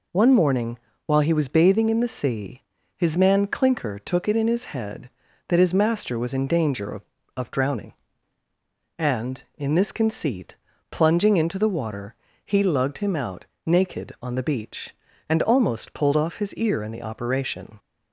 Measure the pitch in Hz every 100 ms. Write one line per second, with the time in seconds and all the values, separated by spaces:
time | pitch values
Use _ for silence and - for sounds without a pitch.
0 | _ 180 240 254 147 127 117 120 _ _
1 | - 151 147 156 135 160 175 196 220 226
2 | 240 - 135 113 101 120 _ _ _ _
3 | 165 160 190 196 202 - 262 - 107 101
4 | - 175 - 220 220 240 - 135 104 104
5 | 120 _ _ _ - 175 180 185 214 220
6 | - 117 120 131 135 170 156 127 101 101
7 | _ _ _ - 123 - 135 139 110 _
8 | _ _ _ _ _ _ _ _ _ -
9 | 156 120 120 131 _ _ 143 160 202 -
10 | 220 - 151 92 - - _ _ _ -
11 | 160 170 208 190 165 185 214 180 110 101
12 | 101 _ _ _ _ 202 202 139 135 -
13 | 202 170 110 92 - _ - 175 190 -
14 | 92 - 123 123 127 131 107 - - _
15 | _ _ _ 160 - 254 185 113 - -
16 | 143 147 160 - 202 - 226 135 107 113
17 | 110 110 120 131 131 - - 101 _ _
18 | _